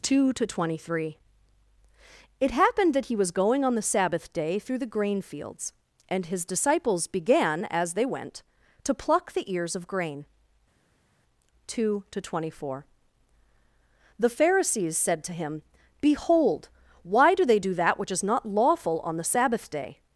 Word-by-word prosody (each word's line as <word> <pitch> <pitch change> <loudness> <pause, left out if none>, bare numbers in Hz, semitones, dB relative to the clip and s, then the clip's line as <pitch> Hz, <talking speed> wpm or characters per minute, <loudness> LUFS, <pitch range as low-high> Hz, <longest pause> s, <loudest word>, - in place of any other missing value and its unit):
Two 270 -1 +3
to 230 -2 -2
twenty 165 -5 -4
three 160 -2 -4 1.2
It 270 0 +2
happened 375 - +4
that 275 - +1
he 240 - -3
was 200 -4 +1
going 210 +10 +2
on 255 -2 +2
the 220 - -2
Sabbath 175 -7 0
day 165 +3 -2
through 255 +5 -5
the 275 - -5
grain 205 -3 -2
fields, 145 -5 -10 0.4
and 185 +1 -2
his 180 +1 -4
disciples 190 - +1
began, 175 -1 +2
as 170 0 -1
they 220 +6 +1
went, 265 - -8 0.4
to 275 - 0
pluck 335 +3 0
the 375 - -4
ears 170 -1 -3
of 180 -2 -8
grain. 165 -7 -5 1.4
Two 215 -4 -1
to 200 - -7
twenty 160 -4 -7
four 140 -1 -8 1.3
The 240 +3 +3
Pharisees 240 - +2
said 170 -5 +1
to 180 - -7
him, 155 -2 -7 0.4
"Behold, 315 +3 +3 0.3
why 270 - +6
do 375 -2 +3
they 220 -6 +5
do 190 -1 -3
that 175 +2 +2
which 200 -1 -5
is 185 -1 0
not 225 +2 0
lawful 210 - +2
on 165 -1 -5
the 165 -1 -1
Sabbath 245 -3 +1
day?" 145 -4 -9
200 Hz, 160 wpm, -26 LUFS, 170-260 Hz, 1.4 s, why